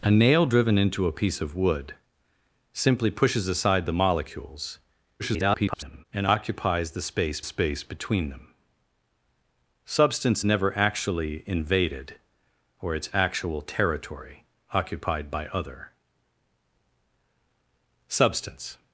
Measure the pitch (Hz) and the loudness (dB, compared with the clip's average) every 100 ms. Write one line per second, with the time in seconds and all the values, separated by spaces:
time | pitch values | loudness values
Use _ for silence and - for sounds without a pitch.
0 | 104 104 117 160 156 120 113 101 98 98 | 6 6 6 4 4 4 4 4 2 2
1 | 87 - 101 - 73 85 92 76 67 - | -2 0 -4 -2 -6 0 0 0 -6 -18
2 | _ _ _ _ _ _ _ - 135 127 | _ _ _ _ _ _ _ 0 2 4
3 | 110 - 131 117 92 90 104 95 85 85 | 0 2 2 2 -2 0 2 2 0 2
4 | 95 85 73 - - 78 - - _ _ | 2 2 -2 -12 -14 -12 -12 -12 _ _
5 | _ _ 110 110 98 104 104 - - - | _ _ -4 0 0 2 0 -2 -8 -14
6 | - 101 98 107 - - 98 87 82 90 | -10 -2 2 2 0 -2 0 0 -2 -6
7 | - - 82 76 - - 82 73 - - | -4 -2 -2 -2 -8 -2 -2 -2 -8 -12
8 | - 104 76 65 - _ _ _ _ _ | -2 -2 -2 -8 -18 _ _ _ _ _
9 | _ _ _ _ _ _ _ _ - - | _ _ _ _ _ _ _ _ -4 4
10 | 147 - 127 104 104 104 95 101 104 - | 4 4 2 2 2 2 2 2 0 0
11 | - 85 78 76 - 90 78 95 87 67 | -4 -2 -4 -6 -4 -4 2 2 2 -2
12 | 67 - _ _ _ _ _ _ 92 78 | -12 -20 _ _ _ _ _ _ -4 -4
13 | - 98 92 - 87 76 - - 95 73 | -2 0 0 -2 -4 -6 -6 0 0 0
14 | - 69 - - _ _ _ 95 90 80 | -6 -14 -14 -20 _ _ _ -2 -2 -4
15 | - 78 73 73 78 95 80 65 - _ | -2 -4 -4 -8 -4 -6 -6 -12 -18 _
16 | _ _ _ _ _ _ _ _ _ _ | _ _ _ _ _ _ _ _ _ _
17 | _ _ _ _ _ _ _ _ _ _ | _ _ _ _ _ _ _ _ _ _
18 | _ - 127 - - - - - _ | _ 4 4 4 -8 -14 -16 -16 _